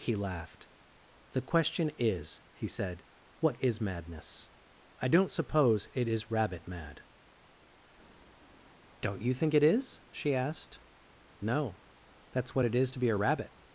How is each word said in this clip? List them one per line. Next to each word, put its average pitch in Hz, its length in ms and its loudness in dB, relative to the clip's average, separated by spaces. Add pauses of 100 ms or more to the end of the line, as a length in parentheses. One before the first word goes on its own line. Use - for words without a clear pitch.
He 113 140 0
laughed. 92 500 -4 (680)
"The 127 100 0
question 160 520 0
is," 95 460 0 (120)
he - 140 -6
said, 92 360 -4 (360)
"what 143 200 2
is 120 200 0
madness? 87 720 -6 (500)
I 131 80 -2
don't 170 220 4
suppose 127 640 2
it 123 140 0
is 113 240 -2
rabbit 104 360 0
mad." 80 360 -10 (2000)
"Don't 104 200 -4
you 123 140 2
think 151 180 0
it 151 100 6
is?" 208 460 2
she - 240 -2
asked. 131 460 -4 (600)
"No. 113 360 -2 (560)
That's - 240 -4
what 131 100 4
it 113 100 2
is 127 180 2
to 131 100 -10
be 120 80 2
a 107 80 4
rabbit." 107 380 0 (240)